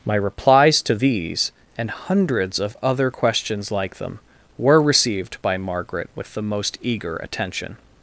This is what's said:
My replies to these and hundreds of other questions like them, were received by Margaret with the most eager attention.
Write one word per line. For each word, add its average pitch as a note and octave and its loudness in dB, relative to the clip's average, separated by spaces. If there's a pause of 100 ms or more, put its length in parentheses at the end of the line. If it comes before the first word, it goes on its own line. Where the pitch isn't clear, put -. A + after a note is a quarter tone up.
My G#2+ 0
replies C3+ 4
to A#2 2
these G2+ -2 (260)
and A2+ -6
hundreds C#3 0
of G#2 -4
other C3 0
questions A2 -2
like G2 -4
them, F2+ -8 (380)
were C#3+ 6
received A#2+ 2
by F#2+ 0
Margaret F2+ -6
with - -12
the G#2+ -4
most G#2 -4
eager G#2 -4
attention. - -8 (260)